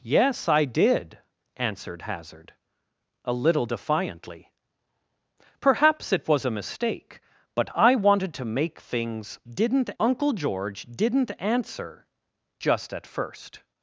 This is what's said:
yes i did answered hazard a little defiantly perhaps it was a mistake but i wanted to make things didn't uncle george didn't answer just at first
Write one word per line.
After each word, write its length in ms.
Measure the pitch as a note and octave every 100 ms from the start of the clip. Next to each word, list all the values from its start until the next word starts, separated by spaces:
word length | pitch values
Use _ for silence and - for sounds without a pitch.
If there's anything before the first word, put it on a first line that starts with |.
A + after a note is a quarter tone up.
yes 480 | A2+ D3+ C4+ - -
i 160 | D#3
did 540 | C#3+ B2+ A3 A3+ D#2+ - _ _ _
answered 480 | - A#2+ G2+ - F2
hazard 500 | - F2 D#2+ E2 E2 _ _ _ _ _ _ _
a 100 | -
little 320 | B2 C#3 D#3
defiantly 880 | A#2+ A#2 - D3+ F3+ E2+ - E2+ - _ _ _ _ _ _ _ _ _ _ _
perhaps 520 | C#4 B3+ D#4 D#4 -
it 140 | F3+ -
was 200 | C#3+ C3
a 40 |
mistake 720 | A2 F#2 - A#3 - _ - _ _ _
but 160 | - - -
i 200 | A3 B3+
wanted 360 | G3 G3+ F3+
to 100 | -
make 360 | A#2+ A#2 D#3+ -
things 580 | - A#2+ A#2 A2 G#2 -
didn't 440 | A#2+ A#2 A3 C4+ B3+ -
uncle 320 | A3+ B3+ D4
george 540 | G#3+ D3 F#2 G2+ G2+ -
didn't 440 | A#2 A3+ C4+ B3+ -
answer 680 | G3 A#3+ - - E2+ D#2+ _ _ _ _ _ _
just 340 | D3+ A2+ -
at 140 | F2+ -
first 540 | - F#2 - - - _ _